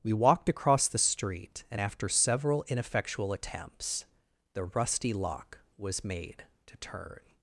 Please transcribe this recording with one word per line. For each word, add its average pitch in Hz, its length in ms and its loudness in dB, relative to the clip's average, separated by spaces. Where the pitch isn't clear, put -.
We 110 100 0
walked 120 360 4
across 139 380 4
the - 100 0
street - 720 0
and 113 120 -4
after 101 280 -2
several 147 640 2
ineffectual 110 640 -2
attempts - 720 -8
the 98 100 -4
rusty 113 500 0
lock 95 460 -4
was 98 280 -4
made 87 400 -6
to - 100 -20
turn. - 420 -12